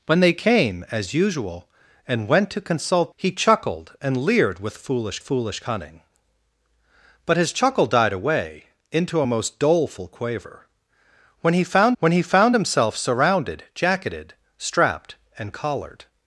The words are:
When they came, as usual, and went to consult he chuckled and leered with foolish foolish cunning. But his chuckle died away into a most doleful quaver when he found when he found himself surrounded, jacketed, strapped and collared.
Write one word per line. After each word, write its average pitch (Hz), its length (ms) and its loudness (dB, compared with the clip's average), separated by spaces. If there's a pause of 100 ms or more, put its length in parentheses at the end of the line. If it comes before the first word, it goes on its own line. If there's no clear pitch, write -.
When 165 140 4
they 180 140 6
came, 151 580 0
as 107 220 -4
usual, 143 560 -4 (380)
and 113 200 -4
went 190 240 2
to 208 100 -6
consult 175 540 -2
he 185 160 -2
chuckled 123 680 0
and 135 160 -2
leered 131 420 0
with 104 180 -8
foolish 117 420 -6
foolish 120 400 -4
cunning. 82 440 -8 (1200)
But 165 120 2
his 170 160 0
chuckle 262 340 2
died 110 260 4
away 92 520 -4 (260)
into 170 300 -2
a 131 60 0
most 117 340 -4
doleful 143 500 0
quaver - 580 -10 (760)
when 170 140 2
he 180 100 2
found 214 340 4
when 165 140 2
he 175 100 2
found 214 300 4
himself 123 440 0
surrounded, 131 640 -2 (120)
jacketed, 117 600 -4 (240)
strapped - 560 -2 (240)
and 104 140 -8
collared. 113 540 -8 (200)